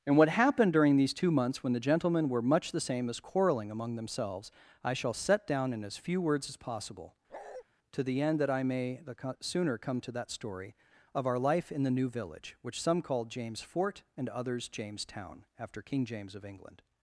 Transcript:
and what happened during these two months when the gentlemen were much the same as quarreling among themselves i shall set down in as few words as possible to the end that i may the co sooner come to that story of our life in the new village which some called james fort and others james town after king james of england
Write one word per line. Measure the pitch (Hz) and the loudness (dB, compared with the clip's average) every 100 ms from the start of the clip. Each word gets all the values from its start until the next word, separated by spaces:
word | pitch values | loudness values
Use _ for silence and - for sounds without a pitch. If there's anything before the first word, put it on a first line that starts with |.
and | - 143 | 6 8
what | 156 | 8
happened | 185 254 269 208 | 8 4 6 4
during | 156 147 139 | 6 6 6
these | 135 | 4
two | - 180 | 2 4
months | 147 123 - | 4 2 0
when | 135 | 0
the | 123 | 0
gentlemen | 131 165 175 170 151 | 2 2 4 2 2
were | 123 | 2
much | 120 160 - | 4 4 2
the | 170 | -4
same | - 123 123 | -2 -2 -2
as | 117 | -6
quarreling | - 185 190 127 104 | -2 2 4 2 -2
among | 110 117 113 | -6 -6 -6
themselves | 113 - 104 95 113 - - _ | -6 -4 -4 -6 -10 -20 -20 _
i | 123 | -4
shall | 127 127 | -2 -2
set | 110 - 208 - | -2 2 2 2
down | 139 131 | -2 0
in | 113 | -4
as | 104 - | -8 -10
few | - 180 | -2 0
words | 170 147 - | 2 0 -2
as | - | -10
possible | - 113 - 92 85 _ _ - - 508 - _ _ | -8 -8 -8 -14 -16 _ _ -16 -14 -16 -18 _ _
to | - | -4
the | 131 131 | -2 0
end | 151 156 | 0 2
that | 139 | 2
i | 131 | 2
may | 131 127 123 127 | 0 0 -4 -6
the | 156 120 | -12 -10
co | 135 - | -10 -8
sooner | - 180 175 117 | -4 0 0 0
come | - 123 | -2 -4
to | - | -4
that | 120 113 | -8 -8
story | - 113 92 98 - _ _ _ | -8 -8 -8 -10 -16 _ _ _
of | 143 131 | -2 0
our | 123 | 2
life | 135 170 - | 2 2 -2
in | 151 | -2
the | 135 | 0
new | 127 131 | 2 0
village | 117 92 76 - - | -4 -8 -12 -16 -14
which | 123 - | -12 -2
some | 165 170 | 0 0
called | - 127 113 | 0 -4 -4
james | 127 113 110 | -8 -8 -10
fort | - 170 196 - _ - | -8 -4 -4 -6 _ -8
and | 123 | -6
others | 123 127 120 - | -4 -4 -6 -6
james | - 104 104 | -10 -10 -10
town | - 110 87 71 - - | -10 -10 -12 -14 -20 -12
after | 117 107 | -10 -10
king | - 139 | -4 -4
james | 117 113 98 101 | -2 -6 -10 -12
of | |
england | 101 98 80 - _ _ | -14 -16 -20 -20 _ _